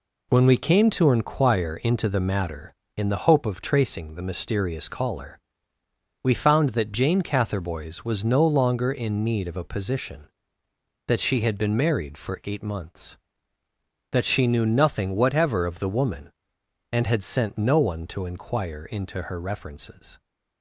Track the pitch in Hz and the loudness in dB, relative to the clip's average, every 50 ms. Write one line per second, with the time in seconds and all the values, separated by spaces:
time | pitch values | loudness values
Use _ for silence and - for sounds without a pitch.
0 | _ _ _ _ _ _ 127 123 127 131 127 120 - - 170 202 220 226 - - | _ _ _ _ _ _ 4 6 6 6 6 4 4 4 4 6 6 4 4 4
1 | 170 147 123 113 - - - - 135 127 110 95 87 80 80 - - 113 120 113 | 4 4 4 4 0 -2 -2 0 2 2 2 2 0 -4 -6 -2 0 0 2 2
2 | - 104 98 98 92 95 95 101 95 82 73 73 - - _ _ _ _ _ - | 0 0 0 0 0 0 0 0 -2 -4 -6 -10 -14 -18 _ _ _ _ _ -4
3 | 104 101 101 98 - - 160 147 - 110 95 - - - - 143 135 - - - | -2 0 -2 2 4 4 4 6 4 -2 -6 -4 -4 0 2 2 2 0 -2 -6
4 | 82 78 78 82 90 92 90 - - - 113 104 98 90 82 78 - - - - | -8 -10 -8 -6 -4 -4 -4 -4 -2 0 0 0 0 0 -2 -4 -6 -8 -4 -4
5 | 127 123 92 69 71 71 - _ _ _ _ _ _ _ _ _ _ _ _ _ | -4 -4 -4 -6 -10 -16 -18 _ _ _ _ _ _ _ _ _ _ _ _ _
6 | _ _ _ _ - 127 123 - - 151 147 156 156 131 104 117 110 107 101 110 | _ _ _ _ 0 0 0 4 4 4 4 4 2 2 2 0 -2 -2 0 0
7 | 127 147 180 196 170 - - 131 117 - - 98 87 85 82 80 78 80 80 - | 2 2 2 0 0 0 0 0 0 0 -2 -4 -4 -4 -6 -6 -6 -8 -10 -8
8 | - 117 113 98 101 113 123 139 160 160 151 139 127 123 123 117 123 127 139 131 | -4 -4 -2 0 0 2 2 4 4 4 4 2 2 2 0 0 -2 -2 -2 -2
9 | 120 107 104 104 107 113 113 104 92 85 80 90 85 - - 101 95 104 131 127 | -4 -2 0 0 0 0 0 0 -2 -4 -4 -6 -8 -4 -6 -4 -2 -2 -4 -4
10 | - - - 76 73 _ _ _ _ _ _ _ _ _ _ _ _ _ _ _ | -4 -10 -12 -16 -18 _ _ _ _ _ _ _ _ _ _ _ _ _ _ _
11 | _ - 117 110 - - 135 120 104 113 104 101 107 104 104 113 139 170 151 104 | _ -2 0 0 2 0 0 2 0 0 0 0 0 0 2 2 2 0 0 -2
12 | 76 71 73 - - - 95 - - 101 104 104 - 104 104 95 80 80 _ - | -4 -6 -10 -12 -8 -8 -8 -6 -6 -8 -8 -6 -6 -6 -6 -6 -8 -12 _ -16
13 | - - - _ _ _ _ _ _ _ _ _ _ _ _ _ _ _ _ _ | -16 -16 -18 _ _ _ _ _ _ _ _ _ _ _ _ _ _ _ _ _
14 | _ _ - 127 - - - - 127 120 120 117 113 110 113 127 151 147 - - | _ _ -2 0 0 2 2 2 4 4 4 2 2 2 4 4 2 2 2 -2
15 | 98 95 95 101 120 131 135 151 165 147 117 92 87 87 87 - 101 95 95 120 | -4 -2 0 2 2 2 2 0 0 0 0 0 -2 -2 -4 -4 -4 -2 0 0
16 | 143 123 82 73 76 - _ _ _ _ _ _ _ _ _ _ _ _ - 120 | -2 -2 -4 -6 -12 -18 _ _ _ _ _ _ _ _ _ _ _ _ -2 -2
17 | 117 101 120 107 - - - 131 117 101 - - 104 120 139 160 139 98 82 82 | 0 0 0 0 0 0 0 0 0 0 -2 -2 0 2 4 4 2 0 -2 -6
18 | 82 - - 101 92 87 90 87 - - - 113 98 85 78 73 - - 113 104 | -8 -8 -6 -6 -6 -6 -6 -10 -8 -6 -4 -4 -4 -4 -8 -10 -10 -8 -6 -6
19 | 95 - - 92 85 - 90 87 87 95 104 - - 82 73 - - - - - | -6 -4 -6 -8 -8 -6 -8 -6 -4 -6 -6 -6 -8 -14 -10 -10 -12 -12 -12 -18
20 | - - - _ _ _ _ _ _ _ _ _ | -20 -20 -20 _ _ _ _ _ _ _ _ _